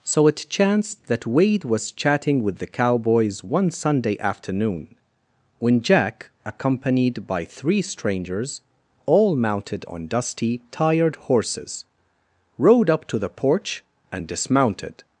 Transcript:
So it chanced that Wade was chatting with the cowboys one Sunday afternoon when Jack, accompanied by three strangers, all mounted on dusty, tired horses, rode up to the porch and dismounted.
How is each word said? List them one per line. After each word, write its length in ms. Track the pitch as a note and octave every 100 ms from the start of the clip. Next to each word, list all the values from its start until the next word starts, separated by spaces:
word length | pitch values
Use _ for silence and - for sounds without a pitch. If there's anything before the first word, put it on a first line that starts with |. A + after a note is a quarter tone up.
So 240 | - - D3+
it 180 | D3+ -
chanced 580 | - G3 G#3 G3+ - -
that 200 | A#2 A#2
Wade 360 | B2+ G3+ G#3
was 280 | C3 G#2+ -
chatting 520 | - D3 C#3+ - C#3
with 140 | G#2 F2+
the 100 | F#2
cowboys 760 | - B2 B2 A2+ A2+ G#2+ G2
one 280 | F#2+ D#3 F#3
Sunday 480 | - D3+ C#3+ A2+ G#2
afternoon 680 | G#2 G2 - F#2+ A2 E2+ C#2+ _ _ _ _ _ _ _
when 220 | A#2+ A#2+
Jack, 480 | A2 F#3 G2+ - - _
accompanied 840 | - - C3+ B2+ C3+ B2+ B2+ A#2+ F#2+
by 180 | F#2
three 380 | E2+ - C3+ G3+
strangers, 760 | - - G#2+ F#2+ F2 F#2 C3 - _ _ _ _
all 300 | - F3 G#3+
mounted 500 | C#3+ A2+ G2+ - G2+ -
on 200 | E2+ D#2+
dusty, 560 | A2+ - - A#2 A#2+ _
tired 440 | - D#3+ D#3+ E3
horses, 680 | - - B2 - - D2 - - _ _ _ _ _ _ -
rode 320 | D#3+ A#3+ F3
up 160 | D#3
to 140 | - A2+
the 100 | G2
porch 540 | - C3 F#3 - - _ _ _
and 160 | F2+ E2
dismounted. 760 | F2 - C3+ B2+ F#2+ D#2+ - _ _